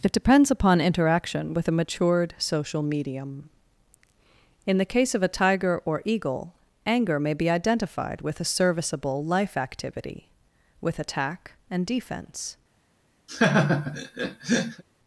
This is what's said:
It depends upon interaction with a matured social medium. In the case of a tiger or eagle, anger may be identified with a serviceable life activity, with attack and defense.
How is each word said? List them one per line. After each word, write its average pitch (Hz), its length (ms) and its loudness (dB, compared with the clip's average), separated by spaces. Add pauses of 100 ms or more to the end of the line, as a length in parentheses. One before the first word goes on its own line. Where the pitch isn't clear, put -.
It - 100 2
depends 277 360 6
upon 180 320 4
interaction 160 720 0
with 165 140 -2
a 165 40 2
matured 175 680 0
social 151 420 -2
medium. 139 640 -6 (1200)
In 190 120 2
the 190 80 2
case 247 280 2
of 208 80 0
a 185 60 2
tiger 185 580 0
or 156 200 -2
eagle, 175 480 -4 (320)
anger 208 340 0
may 151 160 0
be 165 160 0
identified 180 720 -2
with 151 180 -6
a 170 60 -4
serviceable 156 800 -2
life 180 340 -2
activity, - 680 -8 (560)
with 165 160 -4
attack 151 540 -6 (180)
and 180 160 -2
defense. - 760 -8 (2500)